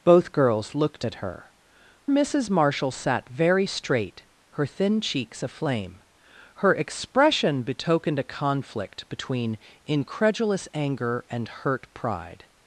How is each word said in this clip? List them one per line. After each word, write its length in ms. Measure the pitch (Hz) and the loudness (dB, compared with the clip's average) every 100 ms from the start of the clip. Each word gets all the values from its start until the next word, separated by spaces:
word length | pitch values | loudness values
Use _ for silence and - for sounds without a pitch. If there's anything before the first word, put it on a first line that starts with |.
Both 280 | - 175 - | 8 6 6
girls 420 | - 127 110 - | 2 2 2 -2
looked 320 | 147 151 - | -2 -2 -2
at 120 | 117 | -6
her. 360 | - 98 82 - _ _ _ - _ - | -4 -8 -8 -16 _ _ _ -20 _ 0
Missus 420 | 277 285 294 214 | 2 2 0 2
Marshall 400 | 190 147 139 139 | 4 4 2 -4
sat 380 | - 143 120 - | -2 -2 -2 -4
very 380 | 123 165 190 196 | 0 2 4 0
straight, 580 | - - 127 95 - _ _ _ | -4 0 0 0 -10 _ _ _
her 160 | - 143 | -4 -4
thin 340 | - 196 220 | 0 0 2
cheeks 420 | - 143 113 - | 0 -4 -6 -8
aflame. 600 | 135 - 160 120 92 90 _ _ _ - - - | -10 -4 -2 -2 -6 -14 _ _ _ -20 -20 0
Her 180 | 196 | 2
expression 880 | 151 156 - - 254 302 - 185 139 | 2 -2 -8 -2 4 4 4 0 0
betokened 560 | 120 127 170 165 170 143 | -4 -4 0 0 2 -2
a 60 | |
conflict 840 | 127 - 147 139 - 110 95 - - | -4 -4 -2 -2 -4 -8 -8 -12 -12
between 500 | - - 127 117 110 - - | -12 -4 -4 -2 -6 -10 -20
incredulous 840 | - 147 131 - 214 214 220 190 - | -2 -2 -2 0 0 2 -2 -2 -4
anger 520 | 151 143 135 120 120 - | -4 -2 -2 -2 -4 -4
and 160 | 120 113 | -8 -6
hurt 460 | - 143 131 - | -4 -2 -4 -6
pride. 500 | - 123 92 85 90 - _ | -6 -4 -4 -8 -18 -20 _